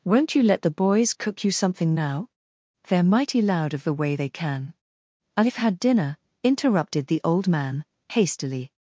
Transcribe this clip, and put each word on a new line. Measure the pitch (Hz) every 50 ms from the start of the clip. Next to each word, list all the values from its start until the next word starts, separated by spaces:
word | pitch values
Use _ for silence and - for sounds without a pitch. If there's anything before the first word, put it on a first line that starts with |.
| _
Won't | 180 202 262 311 - -
you | 285
let | 247 208 190 - -
the | 170
boys | 151 - 190 196 196 214 233 220 -
cook | _ - 214 202 - -
you | 202
something | 190 - 202 185 185 - 175 160 160
now? | 160 156 143 139 147 226 _ _ _ _ _ _ _ _ _ _ _ _
They're | - 190 180 175
mighty | 180 202 240 285 - - 247
loud | 214 202 185 165 156 147 151
of | 139 -
the | 165 147
way | 147 151 147 143
they | 143 143 135
can" | - - 165 151 139 135 135 147 - _ _ _ _ _ _ _ _ _ _ _ _
"I've | - 220 247 -
had | - 226 226 185
dinner," | 175 - 247 254 220 151 139 151 _ _ _ _ _
interrupted | - 247 269 - - 269 208 175 151 _ - 151 135
the | - 165 156 -
old | 165 165 185 190
man, | 190 170 147 139 135 131 143 151 _ _ _ _ _
hastily. | - 240 196 151 - - - 135 135 131 127 135 _ _ _ _